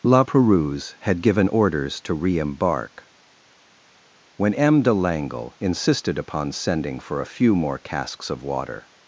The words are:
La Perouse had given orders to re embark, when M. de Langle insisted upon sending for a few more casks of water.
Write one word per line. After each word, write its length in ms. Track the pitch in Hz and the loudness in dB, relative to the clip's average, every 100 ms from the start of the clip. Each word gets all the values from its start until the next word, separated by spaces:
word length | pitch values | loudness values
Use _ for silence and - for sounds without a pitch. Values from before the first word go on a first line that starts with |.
La 200 | 120 127 | 6 4
Perouse 720 | 131 139 117 92 73 71 - - | 6 4 6 4 2 -4 -10 -8
had 240 | - 90 | -2 2
given 260 | 110 98 98 | 2 4 2
orders 500 | 113 101 78 69 - | 4 2 0 -4 -8
to 140 | - | -6
re 240 | 80 90 85 | -4 -2 -2
embark, 680 | 73 71 92 71 53 - _ _ _ _ _ _ _ _ _ _ _ _ _ - | -4 -2 -2 -2 -6 -16 _ _ _ _ _ _ _ _ _ _ _ _ _ -2
when 160 | 101 | -2
M. 300 | 104 147 151 | 2 4 4
de 100 | 123 | 4
Langle 640 | 101 90 80 69 60 58 _ | 2 0 -2 -4 -8 -10 _
insisted 600 | 101 85 - 143 - 73 | -4 0 0 0 -2 -6
upon 340 | 67 76 73 | -6 -6 -6
sending 460 | - - 82 71 65 | -6 -4 -2 -4 -8
for 200 | - 71 | -8 -8
a 120 | 67 | -8
few 240 | - 120 | 0 2
more 240 | 92 76 67 | 2 0 -6
casks 500 | - 73 64 - - | -8 -8 -8 -12 -10
of 140 | 69 | -8
water. 480 | 69 67 65 53 - _ | -6 -6 -6 -12 -16 _